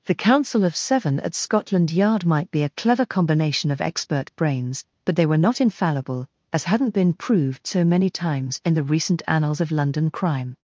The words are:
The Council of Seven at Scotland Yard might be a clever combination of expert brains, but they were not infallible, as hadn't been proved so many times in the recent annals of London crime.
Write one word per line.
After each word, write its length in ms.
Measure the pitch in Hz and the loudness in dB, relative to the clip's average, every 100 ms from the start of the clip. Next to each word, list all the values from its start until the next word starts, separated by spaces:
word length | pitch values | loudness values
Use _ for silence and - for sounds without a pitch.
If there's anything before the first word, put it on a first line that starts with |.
The 100 | - | -2
Council 480 | 180 208 277 277 226 | 0 4 2 2 2
of 120 | 185 | 0
Seven 440 | - - 262 156 139 | -2 0 0 2 -2
at 160 | - | -2
Scotland 560 | - - 214 - 185 165 | -6 -2 -2 0 0 2
Yard 340 | 165 208 220 | 2 2 2
might 240 | 170 156 175 | 2 0 0
be 140 | 151 | -2
a 60 | 147 | -2
clever 360 | - 226 240 | -2 0 0
combination 640 | 254 190 165 156 156 135 147 | 0 0 2 2 0 -2 -2
of 100 | 143 | -2
expert 520 | 160 - - 143 131 | -4 -6 -4 -4 -4
brains, 480 | - 156 135 123 127 - _ | -2 -2 0 -4 -8 -12 _
but 100 | - | -2
they 120 | 175 160 | 0 2
were 100 | 156 | 4
not 240 | 180 247 | 2 2
infallible, 640 | 247 - 175 139 131 127 135 _ _ | 0 0 -2 -2 -4 -8 -8 _ _
as 120 | 160 | -4
hadn't 320 | 175 226 262 | 0 0 0
been 180 | 196 180 | 2 2
proved 540 | 165 - 208 135 131 - | 0 0 2 2 -4 -4
so 180 | 185 | 0
many 240 | 170 180 190 | 2 4 0
times 500 | - 175 139 131 - | -2 -4 -2 -4 -4
in 80 | 170 | 0
the 80 | 160 | 0
recent 400 | 139 156 - 170 - | 2 -2 0 -2 0
annals 340 | 160 151 151 | 0 0 -2
of 100 | 160 | -2
London 380 | 156 143 143 160 | 0 0 0 -2
crime. 480 | - 180 135 127 127 _ _ | -2 -2 -2 -6 -12 _ _